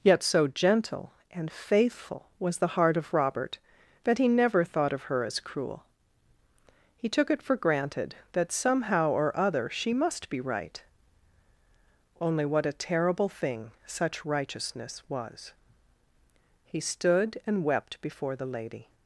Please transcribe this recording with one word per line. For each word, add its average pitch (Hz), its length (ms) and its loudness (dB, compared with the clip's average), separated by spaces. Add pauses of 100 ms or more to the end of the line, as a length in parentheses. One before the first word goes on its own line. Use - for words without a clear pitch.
Yet 180 200 8
so 156 240 2
gentle 202 640 0 (180)
and 165 200 -8
faithful - 760 0 (100)
was 175 180 -2
the 175 160 0
heart 165 240 4
of 160 160 -4
Robert, 135 460 0 (460)
that 233 120 4
he 262 100 4
never 240 360 4
thought 143 300 0
of 131 100 -6
her 127 200 0
as - 160 -4
cruel. - 440 -8 (1120)
He 226 140 -6
took 294 200 0
it 302 120 0
for 262 140 0
granted 139 600 -2 (160)
that 175 200 -2
somehow 214 600 0
or 143 260 0
other 165 320 0
she - 240 -4
must 302 380 -2
be 135 100 -6
right. 110 440 -8 (1400)
Only 165 240 0
what 151 220 2
a 143 60 -2
terrible 180 560 0
thing 113 420 -6 (140)
such - 400 -6
righteousness 135 840 -6
was! 123 440 -10 (1120)
He - 180 -8
stood 185 640 0
and 202 200 0
wept 139 360 -2
before 139 340 -6
the 131 120 -8
lady. 113 420 -10 (160)